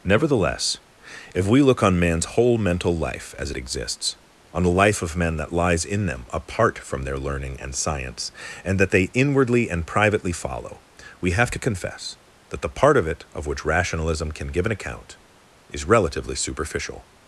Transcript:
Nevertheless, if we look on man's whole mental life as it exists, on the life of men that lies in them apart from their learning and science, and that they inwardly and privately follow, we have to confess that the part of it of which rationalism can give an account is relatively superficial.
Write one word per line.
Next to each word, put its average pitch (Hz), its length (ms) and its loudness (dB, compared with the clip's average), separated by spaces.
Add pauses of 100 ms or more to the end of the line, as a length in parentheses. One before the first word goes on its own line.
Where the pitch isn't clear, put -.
Nevertheless, 104 720 2 (580)
if 92 120 2
we 123 140 6
look 131 220 6
on 95 160 4
man's 85 340 0
whole 120 240 4
mental 87 400 0
life - 400 -6
as 71 140 -8
it 69 80 -6
exists, - 580 -6 (380)
on 85 100 0
the 90 80 6
life 98 320 4
of 82 140 -4
men 82 200 0
that 78 160 -6
lies 85 300 2
in 101 240 -2
them 62 260 -6
apart 92 460 0
from - 240 -8
their 67 160 -4
learning 67 400 -6
and 65 160 -10
science, 64 560 -6 (320)
and 95 160 -2
that 95 120 2
they 92 220 4
inwardly 127 560 2
and 85 180 -2
privately 104 460 0
follow, - 480 -10 (400)
we - 100 0
have 117 200 0
to - 80 -6
confess - 580 -6 (340)
that - 100 -10
the - 80 -4
part 143 280 4
of 90 100 2
it - 260 -6
of - 120 -8
which 71 200 -6
rationalism 80 680 0
can 71 160 -8
give 82 180 -2
an 113 60 0
account - 460 -8 (520)
is - 160 -8
relatively 73 520 2
superficial. - 720 -6 (180)